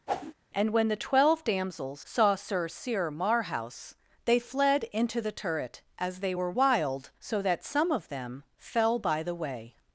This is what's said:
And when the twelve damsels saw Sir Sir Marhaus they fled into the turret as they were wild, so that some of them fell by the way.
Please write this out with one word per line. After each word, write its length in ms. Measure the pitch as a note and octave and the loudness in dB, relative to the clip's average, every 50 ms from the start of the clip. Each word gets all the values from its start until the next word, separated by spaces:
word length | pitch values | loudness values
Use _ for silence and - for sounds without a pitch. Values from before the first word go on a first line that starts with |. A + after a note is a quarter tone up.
| _ - - - - - - _ _ _ - | _ -4 -6 -6 -6 -14 -14 _ _ _ -2
And 160 | G3 G#3+ A3 | 0 0 2
when 180 | G#3+ A3+ A3+ A3 | 2 2 2 2
the 80 | G#3+ | 0
twelve 460 | G#3 - - - C4 C#4+ D4+ E4 D#4 - | -2 -2 2 4 6 6 6 4 4 0
damsels 600 | A#3 G3 F#3+ F#3 F#3+ - - C#3 C3+ C#3 - - | -2 0 0 -2 -4 -4 -6 -8 -8 -8 -10 -14
saw 300 | - - - A3 G3+ G3 | -4 2 4 4 4 4
Sir 320 | F#3 - - G#3 F3+ E3+ | 0 -2 -4 -2 -2 -2
Sir 440 | E3 - - - B3+ A#3 G3+ F3 D#3 | -2 -6 -8 -6 -2 -2 0 0 -2
Marhaus 840 | D3 D#3 F3+ G#3 A3+ A#3 G#3 E3 E3 A#2+ A2+ A#2+ - - - - - _ _ _ _ _ _ | -2 -2 0 2 2 0 0 -2 -4 -4 -4 -6 -12 -16 -18 -18 -20 _ _ _ _ _ _
they 160 | - A#3+ A#3+ | 2 2 2
fled 420 | A#3+ - - C4+ C#4 C#4 C#4 D4 G#4+ - | 2 -2 0 2 4 4 4 2 0 -2
into 300 | - G#3+ A#3 A#3 - A#3+ | -2 -2 -2 0 -2 -2
the 120 | G3+ G#3+ | -4 -4
turret 480 | G#3 - - F#3 D#3+ D#3 C3 B2 - - _ _ _ | -6 -4 -4 -4 -2 -2 -4 -6 -10 -18 _ _ _
as 220 | - F#3 F#3 F3+ F#3 | -4 -4 -4 -4 -4
they 160 | F#3+ F#3 | -4 -2
were 200 | F#3 F3+ F3+ F3+ | -2 0 -2 -2
wild, 600 | F3+ A#3 C4 C4+ B3+ F#3+ D#3 C#3 C3 C#3 - - _ _ | 2 2 4 4 4 2 2 0 -2 -4 -6 -12 _ _
so 220 | - - A#3 G3+ | -8 -4 -2 0
that 220 | F#3+ F#3+ F3 - - | 2 2 0 0 -2
some 280 | - - C#4+ E4 F4+ | -2 0 0 2 2
of 180 | D#4 G#3 - - | 0 -2 -2 -6
them 340 | C#3+ C3+ B2 A#2+ B2 C#3 - _ _ | -8 -6 -6 -6 -8 -10 -14 _ _
fell 440 | _ - - - A#3 A3 A3+ A#3 A#3 | _ -20 -4 0 2 2 2 0 0
by 240 | - F3+ D#3 D#3 E3 | 0 0 0 0 -2
the 100 | F3 F3 | -4 -4
way. 400 | E3+ E3 C#3 C3 A2+ A2+ A#2 _ _ _ _ | -2 -4 -4 -4 -6 -10 -14 _ _ _ _